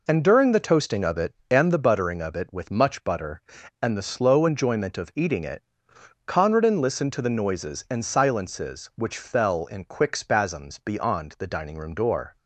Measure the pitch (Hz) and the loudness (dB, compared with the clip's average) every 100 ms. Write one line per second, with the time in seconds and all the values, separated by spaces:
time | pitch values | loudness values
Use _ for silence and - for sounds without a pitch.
0 | - 160 156 240 269 214 - 160 - 104 | 2 2 6 6 6 2 4 2 2 -2
1 | 87 82 82 _ _ 127 175 175 123 101 | 0 0 -4 _ _ 4 4 4 4 4
2 | 87 87 80 82 92 92 - 101 135 - | 2 -2 -6 -6 -6 -8 -4 2 2 0
3 | - 85 76 78 _ - - _ 120 101 | -4 -4 -6 -12 _ -20 -20 _ -2 -2
4 | - - 123 143 165 143 127 113 98 101 | -6 0 4 6 4 2 0 0 -2 -6
5 | 85 - 170 104 76 - _ _ _ _ | -8 -4 -2 -2 -4 -10 _ _ _ _
6 | - _ - 180 202 226 226 202 131 - | -20 _ -2 2 4 4 2 2 0 -2
7 | 143 - 120 113 101 90 76 71 - 120 | -4 -2 -4 -2 -2 -4 -6 -12 -8 -8
8 | 113 139 139 113 92 - 73 67 - - | -2 2 2 0 -6 -8 -10 -10 -18 -6
9 | 113 - - 123 107 85 80 98 90 - | -6 -6 -4 0 0 0 -4 -12 -14 -4
10 | 147 - - 113 101 78 71 - - 104 | -2 -2 0 0 0 -6 -14 -10 -8 -4
11 | 117 92 78 - 92 80 76 78 78 82 | -4 -4 -8 -12 -8 -8 -8 -10 -10 -4
12 | 117 80 - _ | -2 -2 -6 _